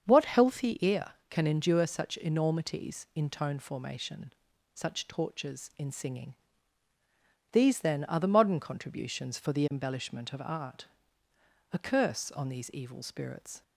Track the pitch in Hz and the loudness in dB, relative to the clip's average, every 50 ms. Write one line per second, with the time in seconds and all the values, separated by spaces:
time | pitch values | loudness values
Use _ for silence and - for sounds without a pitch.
0 | _ - 240 302 302 - - 240 247 254 - - - 233 - - 180 185 202 180 | _ 8 8 8 8 6 6 6 6 6 4 0 -2 -2 0 2 2 2 2 0
1 | - - - _ _ _ - 175 160 151 151 156 - 175 170 170 170 160 - - | -4 -8 -12 _ _ _ 0 2 2 4 2 4 4 4 4 4 4 2 0 -4
2 | 151 - - - - 165 156 160 156 160 160 165 160 - - - - - - - | -4 -6 -6 -6 -2 0 2 2 2 2 2 0 -2 -4 -6 -6 -6 -8 -10 -10
3 | - _ _ 156 151 143 - - 151 143 143 135 - - 143 131 131 135 131 127 | -16 _ _ -2 -2 -2 -2 -2 -2 -2 -2 -4 -6 -8 -8 -8 -6 -8 -8 -8
4 | - - - - - 131 _ _ _ _ _ _ _ _ _ - - 160 175 - | -8 -10 -10 -12 -14 -16 _ _ _ _ _ _ _ _ _ -6 -6 -4 -4 -6
5 | - - - - 160 - - - - 143 135 131 - - _ - 147 139 - - | -10 -6 -4 -4 -4 -4 -4 -8 -10 -8 -10 -10 -14 -16 _ -8 -6 -6 -6 -6
6 | - 135 127 120 123 - 127 _ _ _ _ _ _ _ _ _ _ _ _ _ | -6 -6 -6 -6 -10 -12 -14 _ _ _ _ _ _ _ _ _ _ _ _ _
7 | _ _ _ _ _ _ _ _ _ _ - 226 254 269 247 - - 160 151 143 | _ _ _ _ _ _ _ _ _ _ 4 6 6 6 4 2 0 0 0 0
8 | 147 - 165 165 170 190 202 214 226 196 185 147 - - 127 - - - - - | -2 -2 0 0 2 6 6 6 6 6 2 -2 -2 -6 -8 -8 -8 -10 -8 -6
9 | - 123 - - 135 127 120 - - 160 139 143 147 143 139 135 139 135 131 123 | -6 -6 -6 -6 -6 -8 -8 -4 -2 0 2 2 2 2 0 -2 -2 -4 -4 -6
10 | - - - 120 120 - - 135 127 - 160 160 143 127 - - - _ _ _ | -6 -8 -8 -8 -8 -8 -8 -8 -6 -6 -6 -6 -6 -10 -12 -16 -20 _ _ _
11 | _ _ _ _ _ _ _ _ _ _ _ _ _ _ - 175 - - 262 269 | _ _ _ _ _ _ _ _ _ _ _ _ _ _ -6 -6 -2 2 2 2
12 | 254 - 107 - - - - 147 139 131 131 123 120 - - 143 127 123 127 120 | 2 2 0 -4 -8 -8 -6 -4 -4 -4 -4 -6 -8 -8 -8 -10 -10 -8 -10 -12
13 | 123 - - 147 135 127 127 - _ - - - _ _ _ | -12 -10 -8 -8 -8 -8 -8 -12 _ -14 -16 -16 _ _ _